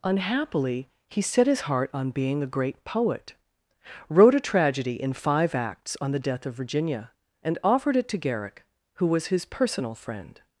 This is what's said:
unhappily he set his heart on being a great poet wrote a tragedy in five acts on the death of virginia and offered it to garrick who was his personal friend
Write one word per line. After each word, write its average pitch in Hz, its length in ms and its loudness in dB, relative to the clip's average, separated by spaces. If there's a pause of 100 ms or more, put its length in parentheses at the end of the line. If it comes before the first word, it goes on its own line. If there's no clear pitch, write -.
unhappily 185 840 -2 (200)
he - 120 -2
set 247 260 2
his 277 140 2
heart 135 320 -2
on 131 180 -2
being 135 300 -2
a 139 60 -2
great 131 360 -4
poet - 500 -2 (760)
wrote 208 240 10
a 285 60 2
tragedy 135 640 0
in 135 120 -2
five 151 400 2
acts 117 480 -6
on 139 100 -2
the 143 80 0
death 131 260 -4
of 127 100 -6
virginia 131 560 -4 (320)
and 160 200 -2
offered 254 320 2
it 247 120 2
to 208 100 -4
garrick 117 460 -6 (320)
who 185 100 0
was 165 220 2
his 180 180 -2
personal 135 480 -4
friend 104 480 -12 (180)